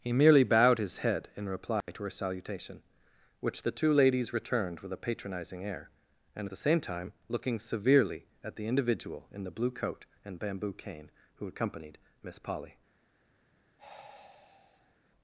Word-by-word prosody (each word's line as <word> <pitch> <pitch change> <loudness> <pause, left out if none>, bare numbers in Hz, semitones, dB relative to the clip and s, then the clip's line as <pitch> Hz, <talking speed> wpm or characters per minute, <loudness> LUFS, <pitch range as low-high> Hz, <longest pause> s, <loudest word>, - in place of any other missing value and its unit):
He 120 - -4
merely 145 +2 +9
bowed 125 +1 +7
his 100 -4 -3
head - - -1
in 105 -1 -6
reply 95 -1 -3
to - - -10
her - - -3
salutation, 95 -1 -6 0.6
which - - -3
the - - -1
two 155 -1 +2
ladies 130 -4 +5
returned 105 -7 -1
with 95 - -11
a 95 - -8
patronizing 95 -5 -6
air, 100 -1 -7 0.4
and 105 -1 -5
at 100 - -6
the 95 - -7
same 160 +2 +4
time 90 0 -7
looking 120 -1 -2
severely 115 +3 +3 0.2
at - - -8
the 105 - -6
individual 120 -1 -1
in 100 -1 -8
the 95 - -10
blue 120 +2 0
coat 125 - -6 0.2
and 95 -3 -11
bamboo 100 0 -4
cane 75 -3 -12 0.3
who - - -7
accompanied 75 -1 -6 0.2
Miss - - -11
Polly. - - -8
105 Hz, 160 wpm, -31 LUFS, 95-125 Hz, 0.6 s, merely